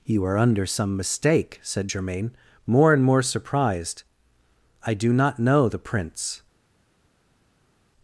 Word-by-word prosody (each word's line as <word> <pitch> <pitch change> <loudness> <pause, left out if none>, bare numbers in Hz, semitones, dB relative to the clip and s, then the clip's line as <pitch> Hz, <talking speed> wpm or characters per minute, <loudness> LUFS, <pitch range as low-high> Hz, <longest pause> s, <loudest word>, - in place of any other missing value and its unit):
"You 105 -4 -1
are 95 +2 -1
under 110 -3 +2
some 100 +1 -2
mistake," 95 -2 0
said 100 0 -5
Germain, 95 +2 -5 0.4
more 145 +8 +6
and 135 -3 +4
more 130 0 +4
surprised; 125 -9 -2 0.8
"I 115 - -1
do 115 +3 0
not 135 0 +2
know 135 +5 +4
the - - -5
prince." 90 -9 -6
115 Hz, 125 wpm, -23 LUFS, 95-130 Hz, 0.8 s, more